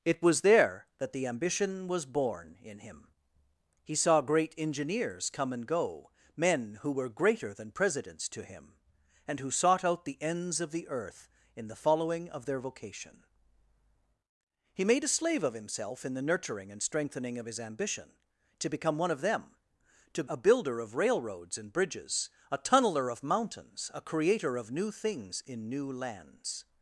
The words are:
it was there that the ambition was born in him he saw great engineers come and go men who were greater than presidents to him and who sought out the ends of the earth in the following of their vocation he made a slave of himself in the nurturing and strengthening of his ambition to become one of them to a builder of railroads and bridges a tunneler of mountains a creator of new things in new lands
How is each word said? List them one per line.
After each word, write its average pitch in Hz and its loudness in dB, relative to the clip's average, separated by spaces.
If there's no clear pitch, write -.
it 165 2
was 165 6
there 147 6
that - -4
the 131 -4
ambition 185 -2
was 180 -2
born 104 -2
in 104 -16
him 85 -18
he 156 -8
saw 156 6
great 156 4
engineers 151 -2
come 131 -2
and 120 -6
go 117 -2
men 147 2
who 143 -2
were 131 -2
greater 151 2
than 110 -12
presidents 139 -2
to - -8
him 78 -16
and 147 -4
who 135 -4
sought 180 4
out 175 2
the 139 -6
ends 170 -2
of 165 -4
the 165 -4
earth 113 -8
in 113 -10
the 107 -12
following 165 2
of 139 -10
their 135 -2
vocation - -10
he 190 0
made 254 6
a 294 0
slave 320 2
of 127 2
himself 110 -8
in 131 -2
the 131 -4
nurturing 135 -2
and 104 -10
strengthening 131 -4
of 117 -10
his 113 -8
ambition 110 -6
to 165 -4
become 151 0
one 170 2
of 135 -2
them - -2
to 165 -2
a 156 -4
builder 147 4
of 110 -6
railroads 120 0
and 107 -12
bridges 120 -2
a 139 0
tunneler 170 4
of 117 -8
mountains 170 -4
a 143 -8
creator 160 0
of 113 -8
new 190 -2
things 156 -6
in 113 -8
new 139 -4
lands 113 -10